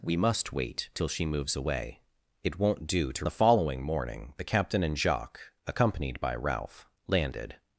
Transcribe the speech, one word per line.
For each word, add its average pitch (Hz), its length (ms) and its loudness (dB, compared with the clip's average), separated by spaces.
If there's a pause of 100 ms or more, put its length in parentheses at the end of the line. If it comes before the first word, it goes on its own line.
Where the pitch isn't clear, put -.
We 85 160 0
must 110 340 2
wait 64 420 -4
till 80 140 0
she - 180 -2
moves 73 300 -2
away. 67 460 -4 (420)
It 87 160 -2
won't 101 280 2
do 76 260 2
to - 120 -4
the 90 60 0
following 90 520 4
morning 62 560 -4
the - 60 -8
captain 101 380 0
and 76 160 0
Jacques, - 540 -2 (140)
accompanied 73 540 0
by 62 140 -2
Ralph, 60 540 -4 (180)
landed. 64 540 -2 (180)